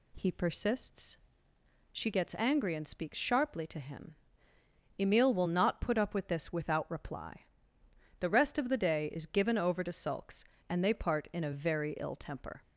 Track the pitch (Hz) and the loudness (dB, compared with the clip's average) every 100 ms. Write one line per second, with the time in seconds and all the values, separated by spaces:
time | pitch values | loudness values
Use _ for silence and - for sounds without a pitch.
0 | _ - 185 - 175 - 208 254 - - | _ -2 -2 0 -2 0 -2 -2 -4 -8
1 | - - - _ _ _ _ _ _ - | -10 -10 -14 _ _ _ _ _ _ -4
2 | 220 190 170 - 240 302 208 156 156 - | 0 0 -2 -2 2 2 0 -2 -6 -6
3 | 160 - - 247 294 - 160 165 131 139 | -6 -4 0 2 2 -4 -6 -8 -8 -12
4 | - 151 _ _ _ _ _ _ _ - | -14 -18 _ _ _ _ _ _ _ 0
5 | 196 214 262 190 175 175 202 - - 226 | 4 6 6 4 2 4 2 2 0 2
6 | 208 202 - 165 - 170 160 156 - 160 | 2 -2 -2 -4 -2 -4 0 -2 -2 -8
7 | - 92 80 - _ _ _ _ - - | -6 -10 -10 -14 _ _ _ _ -20 -20
8 | _ - 180 208 277 - 247 254 180 156 | _ -6 2 4 4 0 0 2 2 0
9 | 151 165 156 202 202 226 175 175 175 - | -2 -6 -2 0 2 2 2 0 -4 -4
10 | 151 135 - - - _ - 175 190 226 | -4 -4 -6 -10 -10 _ -4 2 2 2
11 | 185 156 - 170 151 143 160 156 151 - | 2 0 -2 -4 -2 0 0 0 -2 -4
12 | 143 - - 139 - 143 _ | -6 -6 -8 -8 -8 -12 _